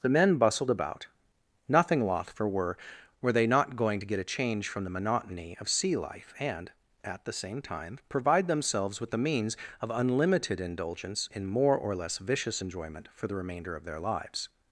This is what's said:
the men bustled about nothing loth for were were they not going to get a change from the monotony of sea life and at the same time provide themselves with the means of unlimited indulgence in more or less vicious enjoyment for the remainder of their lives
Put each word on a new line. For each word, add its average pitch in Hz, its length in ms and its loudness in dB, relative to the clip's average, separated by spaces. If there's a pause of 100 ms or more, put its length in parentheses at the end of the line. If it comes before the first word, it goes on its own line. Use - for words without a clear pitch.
the 131 80 2
men 170 280 8
bustled 117 340 6
about 90 340 -2 (640)
nothing 156 340 6
loth 90 280 0
for 107 180 -2
were 90 260 -2 (460)
were 123 100 2
they 113 140 6
not 135 300 4
going 107 240 0
to 101 80 -6
get 101 140 -2
a 92 40 -2
change 110 460 -2
from 98 160 -4
the 92 40 -4
monotony 92 720 -4
of 101 80 -8
sea 185 300 0
life - 420 -8
and 95 320 -6 (320)
at 95 220 -8
the 113 80 -4
same 98 280 -6
time 85 460 -8
provide 151 400 2
themselves 110 540 0
with 117 100 -6
the 113 60 0
means 117 400 0 (240)
of 117 100 -4
unlimited 127 720 2
indulgence 87 720 -6
in 98 140 -6
more 131 300 4
or 101 200 -2
less 85 220 -6
vicious 110 440 -2
enjoyment 80 540 -8
for - 100 -6
the 101 80 -4
remainder 87 420 -6
of 78 100 -12
their 80 140 -6
lives 92 500 -4 (220)